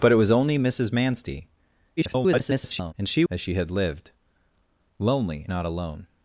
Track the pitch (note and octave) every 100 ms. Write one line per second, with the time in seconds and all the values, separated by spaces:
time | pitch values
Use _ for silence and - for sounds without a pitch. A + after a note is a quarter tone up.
0 | A#2 A#2 G#2 A#2 C#3+ D3 B2+ B2+ A2+ A#2+
1 | C3 B2 - C#2 - _ _ _ _ -
2 | - B2+ F#3 B2+ - C3+ - - F2 -
3 | G2+ - E3+ F2 - F#2 E2 F#2+ F2+ D2+
4 | - _ _ _ _ _ _ _ _ _
5 | G#2 C#3 G2+ D2+ D2+ F2+ E2+ E2+ E2+ D2+
6 | F2 _